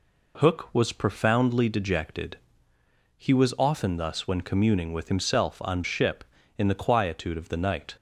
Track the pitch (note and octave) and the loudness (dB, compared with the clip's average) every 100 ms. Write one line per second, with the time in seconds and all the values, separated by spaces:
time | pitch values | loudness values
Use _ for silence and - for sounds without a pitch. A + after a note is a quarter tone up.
0 | _ _ _ - D#3 E3 - A#2+ A#2 - | _ _ _ 2 2 2 -2 0 0 0
1 | G#2+ - A2 A#2 B2+ A#2+ A#2 A2 F#2+ E2+ | -4 0 2 4 2 2 0 0 0 -2
2 | D#2 - E2 - _ _ _ _ _ _ | -2 -10 -10 -12 _ _ _ _ _ _
3 | _ _ - C3 B2+ C3 C3+ D3+ G2+ E2+ | _ _ 2 4 4 2 0 0 -2 -2
4 | D#2+ - - F2+ - F#2+ A2 G2 E2 E2 | -4 -4 -4 -4 0 2 2 2 0 -6
5 | - F#2+ - B2+ E2+ - - F2+ E2+ - | -2 -2 0 0 0 -4 -4 -4 -4 0
6 | A#2 - - _ _ - G2+ G2 - A#2 | -2 -2 -16 _ _ -2 0 0 2 2
7 | F#2+ D#2+ F#2 D#2+ E2+ E2 F#2+ E2+ - - | 2 -4 -6 -6 -6 -2 -2 -2 -8 -20